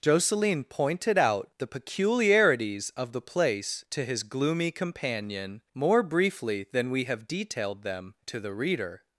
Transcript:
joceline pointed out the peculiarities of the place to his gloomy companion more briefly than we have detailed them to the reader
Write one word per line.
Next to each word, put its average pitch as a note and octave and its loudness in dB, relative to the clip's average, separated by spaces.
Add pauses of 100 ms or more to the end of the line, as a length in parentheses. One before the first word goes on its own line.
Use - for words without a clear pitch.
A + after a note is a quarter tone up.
joceline F3 2
pointed F3 0
out G#2+ 2
the B2+ -4
peculiarities F#3 2
of B2 -6
the B2 -6
place A#2+ -2
to C#3 -4
his A2+ -4
gloomy D#3 0
companion G#2 -6 (140)
more F3+ 4
briefly D#3 0
than B2 0
we C3 0
have A2+ -6
detailed G#2+ -6
them F#2+ -8 (120)
to - -8
the G2+ -8
reader A2 -4 (160)